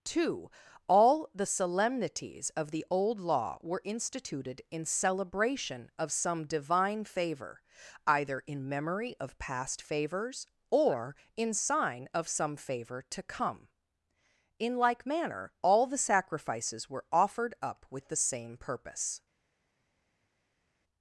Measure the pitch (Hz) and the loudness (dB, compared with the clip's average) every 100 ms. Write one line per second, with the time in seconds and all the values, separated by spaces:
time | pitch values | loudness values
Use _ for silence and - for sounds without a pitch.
0 | - 311 302 113 82 - - - - 196 | -2 0 2 0 -8 -20 -20 -12 6 8
1 | 233 294 - 190 196 - 180 180 220 262 | 8 6 0 -6 -4 0 0 2 2 2
2 | 170 - 113 - - - 151 156 - 185 | -2 -4 -10 -8 -6 -4 -4 -4 0 0
3 | 202 226 175 139 104 - 165 185 196 226 | 0 -2 0 2 0 -6 -6 -6 -4 -6
4 | - 269 - 143 131 127 - 165 160 - | -6 -8 -6 -6 -6 -10 -10 -8 -4 0
5 | 190 190 190 190 226 277 - 123 113 - | 2 0 -2 0 0 0 -6 -8 -12 -6
6 | 160 - 180 165 156 160 143 180 190 214 | -2 0 0 -2 -2 -4 2 2 2 -2
7 | 208 - 170 139 90 - _ - - - | -4 -2 -2 -4 -10 -14 _ -20 -20 -4
8 | - 147 139 131 - 143 135 143 156 190 | 2 2 2 -4 -6 -6 -4 -2 -2 -4
9 | 240 - 135 - - 127 131 - - 151 | -6 -6 -10 -8 -6 -4 -4 -8 -4 -2
10 | 151 180 233 262 - _ _ 269 285 131 | 0 -2 -6 -8 -14 _ _ 4 6 2
11 | 120 - _ - 226 214 - 302 202 123 | -4 -10 _ -4 -2 0 0 2 0 -2
12 | 135 170 160 - 156 147 - 123 117 123 | -4 -4 -2 -2 -2 -2 -4 -6 -4 -10
13 | - - - - 214 104 - _ _ _ | -8 -12 -10 -4 -4 -4 -18 _ _ _
14 | _ _ _ _ _ _ 233 247 240 240 | _ _ _ _ _ _ -2 4 4 2
15 | 254 320 320 98 95 _ 175 208 254 269 | -2 -2 -2 -6 -10 _ 6 6 6 0
16 | - 196 - 151 - 117 - 113 - 135 | 4 2 2 -6 -4 -4 -6 -8 -8 -10
17 | - 165 196 - 233 - 127 - - 131 | 2 4 4 2 -4 -4 -8 -8 -10 -12
18 | - 156 - 123 117 117 - 123 - - | -6 -2 -2 -2 -8 -10 -6 -6 -8 -8
19 | - - _ _ _ _ _ _ _ _ | -6 -8 _ _ _ _ _ _ _ _
20 | _ _ _ _ _ _ _ _ _ _ | _ _ _ _ _ _ _ _ _ _